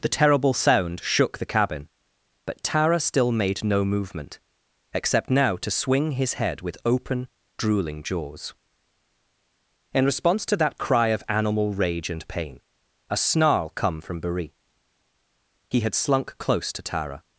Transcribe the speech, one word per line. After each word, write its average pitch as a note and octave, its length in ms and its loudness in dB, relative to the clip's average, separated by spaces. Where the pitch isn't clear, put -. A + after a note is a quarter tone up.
The A#2+ 80 -2
terrible C#3+ 440 4
sound F2+ 480 2
shook - 360 0
the - 80 -6
cabin, E2 420 0
but - 180 -8
Tara D#3+ 360 2
still B2 320 2
made G2+ 320 0
no G2+ 220 2
movement, G2 540 -4
except - 360 0
now C3 280 2
to - 140 -6
swing C#3 420 0
his C3 200 -2
head F2+ 280 -4
with F2 220 -6
open, B2+ 440 -2
drooling F2+ 440 0
jaws. D#2 520 -6
In C3+ 140 4
response E3+ 400 0
to G3+ 100 0
that D#3 220 0
cry A#2 300 2
of A2 200 0
animal G#2+ 460 0
rage F2+ 360 -2
and E2 180 -6
pain C#2+ 320 -6
a G#2+ 60 0
snarl B2 540 2
come E2 300 -2
from E2+ 200 -8
Baree. F2 320 -4
He B2 120 0
had G#2+ 160 -2
slunk C3+ 420 0
close - 340 -2
to - 100 -12
Tara. D2 420 -6